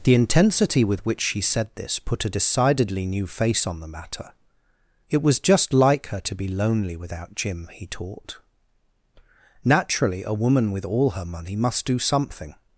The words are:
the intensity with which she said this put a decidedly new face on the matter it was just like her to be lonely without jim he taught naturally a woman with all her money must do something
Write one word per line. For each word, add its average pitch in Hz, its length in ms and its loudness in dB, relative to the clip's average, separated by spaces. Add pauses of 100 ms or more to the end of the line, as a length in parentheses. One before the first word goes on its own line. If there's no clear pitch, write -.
the 127 120 6
intensity 151 680 4
with 101 220 0
which 113 160 -2
she - 200 -2
said 110 340 -2
this - 240 -8
put - 260 -4
a 110 40 0
decidedly 104 760 0
new 95 220 -2
face - 400 0
on 85 120 -6
the 80 80 -12
matter - 460 -12 (760)
it 151 120 2
was 147 180 4
just - 340 4
like 135 340 4
her 98 140 -8
to - 140 -6
be 95 120 -6
lonely 98 480 0
without 85 400 -12
jim 87 380 -6
he - 140 -14
taught - 520 -12 (1300)
naturally 120 580 0
a 107 100 -4
woman 117 380 2
with 98 140 -6
all 117 260 0
her 87 140 -8
money 85 300 -10
must 117 300 -2
do 127 140 0
something 127 560 -4 (220)